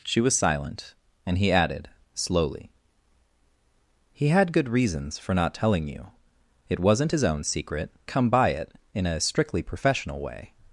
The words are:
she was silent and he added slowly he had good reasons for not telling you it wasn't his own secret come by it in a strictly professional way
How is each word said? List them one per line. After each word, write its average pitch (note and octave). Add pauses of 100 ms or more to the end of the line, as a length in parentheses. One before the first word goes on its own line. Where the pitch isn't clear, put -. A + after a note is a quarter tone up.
she -
was B2+
silent D2+ (300)
and F2+
he G2
added D#2+ (240)
slowly - (1400)
he D3
had F3+
good D3+
reasons F2+
for -
not F2
telling F#2
you - (580)
it F2
wasn't A2
his D3
own D2+
secret - (160)
come B2
by A#2+
it D2 (220)
in F#2
a E2
strictly -
professional -
way A#1+ (200)